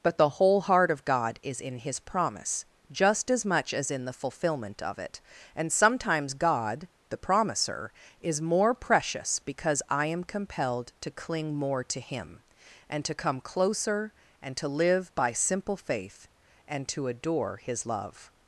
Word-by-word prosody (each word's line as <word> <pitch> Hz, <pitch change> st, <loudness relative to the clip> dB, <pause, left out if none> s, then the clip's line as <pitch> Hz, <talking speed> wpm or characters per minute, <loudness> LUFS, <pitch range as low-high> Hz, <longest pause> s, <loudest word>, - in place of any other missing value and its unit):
But 170 Hz, -1 st, +2 dB
the 155 Hz, -1 st, +7 dB
whole 190 Hz, +7 st, +5 dB
heart 180 Hz, -3 st, +6 dB
of 145 Hz, -4 st, -4 dB
God 120 Hz, -5 st, +1 dB
is 135 Hz, -3 st, -6 dB
in 125 Hz, -2 st, -8 dB
His 130 Hz, +2 st, -4 dB
promise, -, -, -2 dB, 0.3 s
just 200 Hz, -, +4 dB
as 250 Hz, -4 st, +2 dB
much 170 Hz, -5 st, +1 dB
as 140 Hz, 0 st, -1 dB
in 135 Hz, -3 st, -4 dB
the 130 Hz, -, -6 dB
fulfillment 125 Hz, -, -4 dB
of -, -, -5 dB
it, -, -, -10 dB, 0.3 s
and 160 Hz, +1 st, -3 dB
sometimes 165 Hz, -, +4 dB
God, 140 Hz, +1 st, 0 dB, 0.2 s
the -, -, -6 dB
promiser, 210 Hz, +4 st, +1 dB, 0.3 s
is 160 Hz, -3 st, -2 dB
more 180 Hz, +8 st, +4 dB
precious 250 Hz, -, +2 dB
because 145 Hz, +1 st, -1 dB
I 145 Hz, +1 st, +2 dB
am 170 Hz, +3 st, -3 dB
compelled 130 Hz, -, -4 dB
to 155 Hz, -, -7 dB
cling 155 Hz, -1 st, -5 dB
more 140 Hz, -2 st, -1 dB
to 135 Hz, -, -4 dB
Him, 120 Hz, -, -10 dB, 0.5 s
and 150 Hz, 0 st, -4 dB
to 155 Hz, -, -2 dB
come 145 Hz, -6 st, -2 dB
closer, 210 Hz, -, 0 dB, 0.3 s
and 135 Hz, -1 st, -10 dB
to 150 Hz, -, -2 dB
live 175 Hz, +5 st, +2 dB
by 120 Hz, -, +2 dB
simple 190 Hz, -, +1 dB
faith, 100 Hz, -, -6 dB, 0.4 s
and 140 Hz, -2 st, -6 dB
to 140 Hz, -4 st, -3 dB
adore 155 Hz, +7 st, -2 dB
His 120 Hz, -4 st, -5 dB
love. -, -, -7 dB
155 Hz, 165 wpm, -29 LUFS, 135-185 Hz, 0.5 s, the